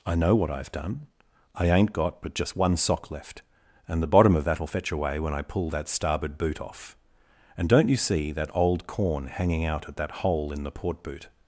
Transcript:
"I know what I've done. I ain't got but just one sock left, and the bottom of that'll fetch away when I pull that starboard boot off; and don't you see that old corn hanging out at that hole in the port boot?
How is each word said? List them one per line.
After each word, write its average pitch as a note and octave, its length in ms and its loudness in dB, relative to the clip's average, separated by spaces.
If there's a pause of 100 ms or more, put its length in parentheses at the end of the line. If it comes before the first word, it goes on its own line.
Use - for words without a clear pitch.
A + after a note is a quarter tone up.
"I E2+ 100 0
know E2+ 200 4
what F2+ 140 0
I've C#2 220 -8
done. G2+ 360 -8 (460)
I F2 140 0
ain't F#2+ 260 4
got E2 300 -4
but D#2+ 100 -8
just - 220 -6
one F#2 200 2
sock - 360 -2
left, - 320 -14 (440)
and E2 140 -2
the D#2 120 0
bottom G2+ 220 10
of D2 100 0
that'll E2 220 -2
fetch - 260 -6
away D2 280 -4
when D#2 140 -2
I D2 80 -4
pull F2 300 -4
that D2+ 180 -6
starboard D2+ 480 -2
boot D#2 240 -4
off; - 360 -16 (600)
and F2+ 100 -2
don't C3+ 220 6
you C3+ 80 4
see D#2 340 0
that D2+ 240 -6
old F2 320 2
corn D#2 400 -2
hanging E2+ 380 0
out D#2 240 -4
at C#2+ 80 -12
that - 260 -8
hole D2+ 300 0
in D2 100 -8
the C#2+ 80 -8
port E2+ 320 -8
boot? C#2 240 -12 (220)